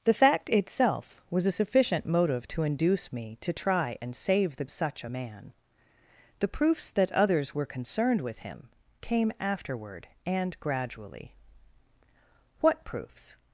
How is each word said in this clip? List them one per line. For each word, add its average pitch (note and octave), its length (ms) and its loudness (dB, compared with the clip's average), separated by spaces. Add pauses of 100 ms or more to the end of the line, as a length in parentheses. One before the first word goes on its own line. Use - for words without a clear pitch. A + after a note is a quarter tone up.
"The A3+ 100 4
fact C#4 360 4
itself G3+ 800 0
was F3 160 0
a G3 60 4
sufficient G#3 540 2
motive E3 440 0
to D#3+ 140 -2
induce D#3+ 500 0
me A2+ 280 -10
to F3 120 -4
try E3 480 -2
and B2 140 -6
save F#3+ 400 2
the C#3 120 -4
such - 360 -2
a A#2+ 60 -8
man A#2 460 -10 (840)
the G3+ 80 0
proofs - 440 0
that F#3+ 220 2
others F3+ 420 2
were D3 100 -2
concerned G#3+ 560 0
with B2 180 -8
him - 300 -12 (320)
came A3+ 380 0
afterward A2+ 680 -6 (200)
and F#3 320 -2
gradually." A#2+ 760 -6 (1300)
"What - 240 4
proofs?" - 520 -10 (160)